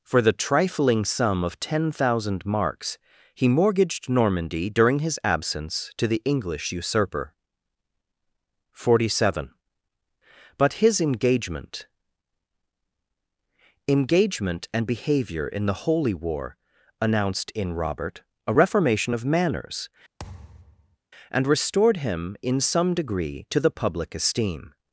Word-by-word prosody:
For 125 - +3
the 110 -2 +5
trifling 140 - +2
sum 100 -5 +1
of 85 0 -5
ten 155 0 -1
thousand 115 - -1
marks, 105 -1 -2 0.4
he 130 - +2
mortgaged 185 +4 +2
Normandy 95 -7 +1
during 115 +6 +4
his 160 0 -2
absence 80 -2 -2
to 115 - +1
the 110 0 -1
English 115 - -2
usurper; 90 -1 -2 1.4
forty 115 -2 +2
seven - - 0 1.1
but 140 +1 +4
his 220 -1 +4
engagement 125 - -1 2.0
engagement 140 - +2
and 115 0 0
behavior 120 - -2
in 100 0 -4
the 100 +5 -3
holy 160 -8 +2
war 85 -2 -6 0.4
announced 105 -4 0
in 95 -6 -5
Robert 80 -3 -5 0.2
a - - -1
reformation 110 +3 +4
of 120 +1 -3
manners, 165 +1 -1 1.4
and 130 +2 0
restored 195 - +3
him 90 - -5
in 130 +2 0
some 170 +6 +2
degree 90 - -4
to - - +2
the - - +4
public - - -5
esteem. 95 - -1
115 Hz, 115 wpm, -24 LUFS, 95-145 Hz, 2.0 s, the